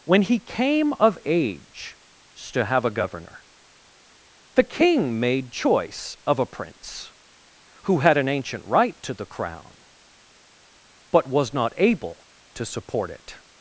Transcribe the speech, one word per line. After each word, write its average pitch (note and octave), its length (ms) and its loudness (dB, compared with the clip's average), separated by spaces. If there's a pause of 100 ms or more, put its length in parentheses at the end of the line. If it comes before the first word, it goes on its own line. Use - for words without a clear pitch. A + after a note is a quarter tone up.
When G3 200 4
he A3+ 160 2
came D4 540 0
of G#3 320 4
age C3+ 720 -2 (560)
to A#2 120 0
have A#2+ 200 0
a A#2 60 0
governor, F#2+ 540 -8 (1080)
the B3+ 80 6
king A3+ 560 2
made B2 320 0
choice - 760 -2
of C#3+ 140 0
a B2+ 60 2
prince - 680 -14 (720)
who F#3 160 2
had D3 180 4
an C3+ 100 2
ancient C3+ 380 -4
right F3 380 0
to - 100 -8
the F#2+ 120 -8
crown, E2 520 -10 (1300)
but E3 160 4
was C3+ 260 0
not A#2+ 220 0
able F3+ 520 0 (260)
to A#2 120 -8
support G#2+ 440 -6
it. - 320 -16 (180)